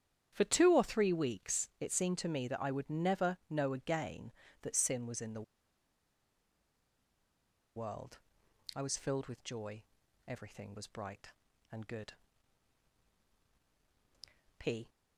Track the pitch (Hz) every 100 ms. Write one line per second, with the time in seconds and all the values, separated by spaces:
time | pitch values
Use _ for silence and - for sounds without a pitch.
0 | _ _ _ - 202 - 359 320 208 -
1 | 202 165 135 104 - - - _ - -
2 | 185 180 175 151 123 131 139 135 143 156
3 | 180 190 180 180 _ 151 139 131 - 160
4 | 110 80 113 - - - - - - 127
5 | 120 117 113 110 107 _ _ _ _ _
6 | _ _ _ _ _ _ _ _ _ _
7 | _ _ _ _ _ _ _ 113 110 107
8 | - - _ _ _ _ - 143 139 -
9 | - 135 135 120 - 120 104 107 - _
10 | _ _ - 127 104 - 101 101 - -
11 | 98 101 - _ _ _ _ 113 110 113
12 | 107 - _ _ _ _ _ _ _ _
13 | _ _ _ _ _ _ _ _ _ _
14 | _ _ - _ _ _ - 113 113 _
15 | _